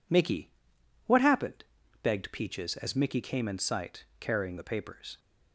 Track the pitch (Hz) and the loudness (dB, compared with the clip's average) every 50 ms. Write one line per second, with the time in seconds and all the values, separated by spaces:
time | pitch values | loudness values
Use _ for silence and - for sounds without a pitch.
0 | _ _ 160 180 175 - 104 78 - - _ _ _ _ _ _ _ _ _ _ | _ _ 4 4 6 4 -2 -2 -4 -10 _ _ _ _ _ _ _ _ _ _
1 | _ - 233 254 254 294 277 - - - - _ - _ _ _ _ _ _ _ | _ 4 4 6 6 6 4 4 0 -6 -6 _ -20 _ _ _ _ _ _ _
2 | - 120 107 98 95 - - - 113 95 - - 87 85 - - - - - 131 | 0 0 0 0 -4 -8 -6 -6 -6 -6 -4 -6 -6 -6 -6 -6 -6 -2 0 0
3 | 143 135 - 127 - - - 131 117 104 98 95 - - 120 98 87 - - - | 0 2 0 -4 -2 -2 -2 -2 -2 -2 -2 -4 -2 -2 -2 -4 -4 -6 -12 -18
4 | - _ _ _ - - 117 104 95 92 90 90 - - 113 107 - - - - | -20 _ _ _ -2 0 0 0 0 -2 -4 -8 -6 -4 -4 -4 -4 -6 -16 -14
5 | - - - _ _ _ _ _ _ _ | -16 -16 -16 _ _ _ _ _ _ _